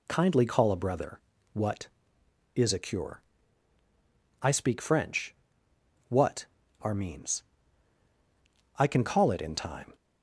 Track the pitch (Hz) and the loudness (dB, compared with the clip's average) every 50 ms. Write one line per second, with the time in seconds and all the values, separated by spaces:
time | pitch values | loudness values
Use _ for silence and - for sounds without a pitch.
0 | _ - - - 170 185 160 131 120 117 - - 117 107 98 87 95 92 90 80 | _ -4 0 2 2 4 4 4 2 4 4 4 4 4 2 0 -2 -4 -4 -4
1 | 73 76 - - _ _ _ _ _ _ _ 107 104 107 - - - - _ _ | -8 -10 -12 -18 _ _ _ _ _ _ _ -2 -2 -2 -2 -6 -10 -18 _ _
2 | _ _ _ _ _ _ _ _ _ _ _ - 123 104 95 90 - - - 95 | _ _ _ _ _ _ _ _ _ _ _ 0 0 0 0 -4 -4 -6 -6 -6
3 | 73 - - - _ _ _ _ _ _ _ _ _ _ _ _ _ _ _ _ | -6 -8 -12 -16 _ _ _ _ _ _ _ _ _ _ _ _ _ _ _ _
4 | _ _ _ _ _ _ _ _ - 135 143 - - 131 117 - - - 156 151 | _ _ _ _ _ _ _ _ 0 0 0 2 0 -2 -2 -2 0 0 0 0
5 | 95 - - - - - _ _ _ _ _ _ _ _ _ _ _ _ _ _ | 0 -2 -6 -8 -8 -8 _ _ _ _ _ _ _ _ _ _ _ _ _ _
6 | _ _ 120 127 143 - - - - _ _ _ _ _ _ _ - 107 104 98 | _ _ 4 4 4 4 0 -8 -16 _ _ _ _ _ _ _ -4 -4 -2 -2
7 | 98 87 76 - - - - - _ _ _ _ _ _ _ _ _ _ _ _ | -4 -6 -8 -12 -8 -8 -8 -8 _ _ _ _ _ _ _ _ _ _ _ _
8 | _ _ _ _ _ _ _ _ _ _ _ _ _ _ _ - 143 139 - 135 | _ _ _ _ _ _ _ _ _ _ _ _ _ _ _ 0 0 4 4 2
9 | 120 - - 202 202 139 92 85 76 78 78 - - 85 71 67 - - - _ | 2 2 2 4 4 4 2 0 -4 -6 -6 -8 -8 -8 -10 -12 -14 -18 -20 _
10 | _ _ _ _ | _ _ _ _